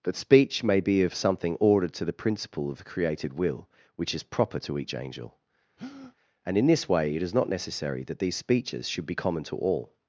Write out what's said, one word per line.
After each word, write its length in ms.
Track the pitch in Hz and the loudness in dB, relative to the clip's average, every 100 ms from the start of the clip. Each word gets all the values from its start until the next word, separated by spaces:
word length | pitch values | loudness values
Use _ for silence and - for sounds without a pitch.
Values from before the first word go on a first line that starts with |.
That 120 | - | -4
speech 480 | - - 135 139 - | -6 8 8 8 0
may 160 | 113 98 | 2 2
be 240 | 95 98 | 4 4
of 100 | 90 | 2
something 420 | - 101 92 85 85 | 2 0 0 -2 4
ordered 340 | 104 101 87 | 6 6 2
to 120 | - | -2
the 80 | 82 | -6
principle 580 | - 113 107 - - 73 | -2 -2 -2 -6 -6 -6
of 80 | 67 | -6
the 40 | |
created 500 | - - 82 78 73 | -10 -2 -2 -2 -6
will, 340 | 69 87 64 - _ _ | -2 -2 -2 -12 _ _
which 200 | - 85 | -8 -6
is 80 | 78 | -6
proper 360 | - - 110 - | -6 -2 -2 -2
to 200 | - 71 | -6 -6
each 160 | 69 | -6
angel; 420 | 65 65 62 58 _ _ _ _ _ 262 277 262 _ _ _ | -8 -10 -12 -14 _ _ _ _ _ -16 -16 -20 _ _ _
and 120 | - 98 | -2 2
in 100 | 139 | 4
this 200 | 165 - | 2 2
way 280 | 87 78 | 0 0
it 80 | 78 | -2
is 100 | 87 | -2
not 160 | 113 - | -2 -2
necessary 540 | 92 - - 73 65 | -4 -6 -6 -6 -6
that 160 | 67 73 | -8 -4
these 160 | 95 | -4
speeches 520 | - - 123 - 62 - | -4 0 -2 0 -10 -8
should 200 | - 78 | -8 -6
be 80 | |
common 320 | 85 95 82 | -4 -4 -4
to 120 | 76 - | -6 -4
all. 360 | 90 78 55 _ | -2 -2 -6 _